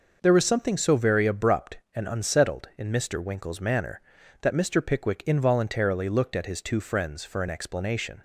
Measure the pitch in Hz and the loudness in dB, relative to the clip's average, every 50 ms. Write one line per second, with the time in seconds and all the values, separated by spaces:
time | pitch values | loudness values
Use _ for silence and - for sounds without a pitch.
0 | _ _ _ _ - 180 180 180 170 - 233 240 - 254 202 - - - 151 123 | _ _ _ _ 4 6 6 6 6 4 0 0 0 -2 -2 0 2 2 4 4
1 | 117 110 107 107 107 107 104 101 110 117 101 73 - - - - _ _ _ 117 | 4 4 4 4 4 2 0 2 4 2 2 2 0 -12 -20 -20 _ _ _ -8
2 | 107 - 117 113 104 - - 151 139 98 71 64 - - _ - 101 104 110 123 | -6 -4 -4 -4 -4 2 4 4 4 4 0 -8 -12 -18 _ -8 -6 -2 -2 -2
3 | - - - 82 85 95 98 98 - 82 82 80 92 107 127 120 82 57 - - | -2 -2 -6 -6 -4 -6 -8 -8 -8 -8 -8 -4 -2 -2 -2 -2 -4 -6 -12 -14
4 | _ _ _ _ - - _ _ - 127 117 151 185 - - 170 - - 143 - | _ _ _ _ -20 -20 _ _ -2 0 0 0 -2 2 0 0 0 0 -4 -2
5 | - 107 98 - - 156 151 147 131 127 123 120 113 110 - 117 107 98 95 90 | 0 -4 -4 -2 -2 -2 0 2 2 2 2 2 0 -2 -2 0 0 0 0 0
6 | 95 98 101 123 127 - - 90 - 98 90 - _ - 113 110 - - - 104 | -2 0 0 0 0 0 -4 -6 -4 -4 -8 -8 _ -2 -2 -2 -2 -2 -2 -2
7 | 90 76 73 73 - - - 95 92 90 82 - - - - 90 92 104 117 113 | -2 -2 -6 -12 -14 -8 -6 -4 -4 -4 -6 -10 -10 -8 -6 -6 -4 -4 -4 -4
8 | - - - 104 | -6 -8 -10 -14